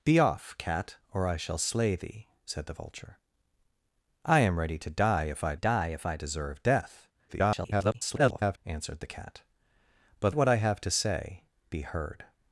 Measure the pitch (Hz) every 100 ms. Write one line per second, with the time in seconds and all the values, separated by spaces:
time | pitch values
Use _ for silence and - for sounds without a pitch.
0 | - 165 135 73 - - - 82 - -
1 | _ 98 92 85 - 82 - 117 113 90
2 | - 107 - _ - - - - - -
3 | - - _ _ _ _ _ _ _ _
4 | _ _ - 160 107 85 80 80 - 78
5 | 107 92 78 73 80 76 107 117 85 80
6 | 87 80 71 78 71 71 120 131 - -
7 | _ _ _ - 101 104 90 104 101 -
8 | - - - - 101 - - 78 - 73
9 | - - - - _ _ _ _ _ _
10 | _ _ 104 147 131 117 110 101 - -
11 | 110 85 67 95 _ _ _ 80 73 85
12 | 76 - - _ _